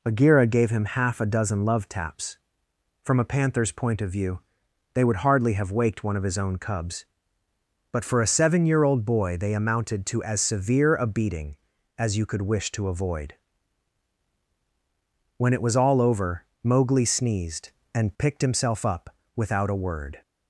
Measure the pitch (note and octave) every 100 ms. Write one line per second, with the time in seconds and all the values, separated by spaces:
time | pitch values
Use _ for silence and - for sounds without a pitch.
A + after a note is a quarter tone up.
0 | A#2+ A2 D3 D3 A#2+ A#2+ A#2 A2+ G#2 C3+
1 | B2 - G#2+ A2 G2+ G2+ G#2+ A#2 G2+ G2
2 | D#2+ - - - _ _ _ _ _ _
3 | - C3 A#2 C#3 C3+ B2+ A2+ - A#2+ G#2
4 | G2+ G2 F#2+ F#2 _ _ _ _ _ B2+
5 | B2 G#2 C#3 C#3 A#2 G2+ F#2+ G#2 A#2 -
6 | G#2+ G2+ F#2+ F#2 G2 F#2 - F#2+ E2+ -
7 | - _ _ _ _ _ _ _ _ B2
8 | - B2 A2 - D#3+ F3 D#3+ D#3 C#3+ C3+
9 | G#2+ A2+ F#2 F2 G#2 G#2+ G#2+ A#2 A2 G#2
10 | G2 A#2 F#2+ G#2+ - G#2+ F#2 C3 D3+ D#3+
11 | A#2 G#2+ G#2+ E2 D2 D2 _ _ _ -
12 | A#2 G#2 G#2+ G#2 G2 G#2+ - - G2 F2
13 | F#2+ E2 D2+ - _ _ _ _ _ _
14 | _ _ _ _ _ _ _ _ _ _
15 | _ _ _ _ B2 B2 A#2 A#2 C3 C3+
16 | A#2+ G#2+ F2+ F2 _ _ A#2 B2+ B2+ C3+
17 | A#2 - A#2+ G2+ E2 D#2+ - _ _ A#2
18 | G#2+ - D3 - C3+ A#2+ B2 A2 A2+ F2
19 | - _ _ - A2 G2 G2+ G2 F#2 D#2+
20 | C#2+ D2+ _ _